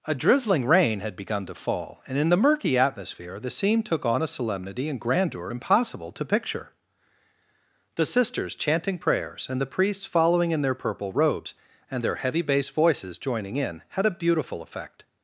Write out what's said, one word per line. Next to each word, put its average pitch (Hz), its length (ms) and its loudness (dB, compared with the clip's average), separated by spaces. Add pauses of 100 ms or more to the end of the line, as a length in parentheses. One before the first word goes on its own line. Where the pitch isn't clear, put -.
A 156 100 0
drizzling 185 500 4
rain 127 340 6
had 101 160 -4
begun 101 300 -4
to 92 80 -8
fall, 90 540 -4
and 131 100 -4
in 156 120 2
the 180 140 6
murky 285 320 4
atmosphere 101 640 0
the 123 120 -6
scene 214 320 2
took 156 200 -2
on 127 200 2
a 156 40 -2
solemnity 104 640 -4
and 135 100 -4
grandeur 120 540 0
impossible 123 640 0
to - 120 -6
picture. 196 460 -2 (1200)
The 165 100 2
Sisters 123 480 0
chanting 170 460 -2
prayers 95 520 -2
and 131 120 -2
the 135 120 -4
priests 196 320 -2
following 170 460 2
in 156 120 0
their 131 120 0
purple 101 380 -4
robes, 117 400 0 (360)
and 127 140 -4
their 98 120 0
heavy 131 260 -2
bass 143 280 0
voices 151 480 0
joining 110 380 -4
in 98 340 -4
had 196 160 -2
a 214 60 2
beautiful 170 500 -2
effect. - 440 -12 (180)